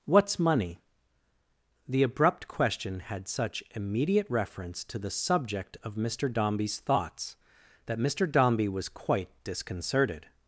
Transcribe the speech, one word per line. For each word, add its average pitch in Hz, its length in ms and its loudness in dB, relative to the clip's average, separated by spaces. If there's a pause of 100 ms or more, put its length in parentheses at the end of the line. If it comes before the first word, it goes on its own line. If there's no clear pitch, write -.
what's 196 340 4
money?" 131 400 2 (1080)
The 131 140 2
abrupt 143 460 2
question 98 540 -2
had 95 260 -8
such - 360 -4 (120)
immediate 127 540 0
reference 95 560 -4
to - 120 -10
the 98 140 -4
subject 107 720 -2
of 107 140 -6
Mister 113 300 -2
Dombey's 107 520 0
thoughts, - 560 -2 (520)
that 113 120 -4
Mister 139 260 0
Dombey 123 440 4
was 95 180 -4
quite - 440 -2 (120)
disconcerted. 92 840 -2 (200)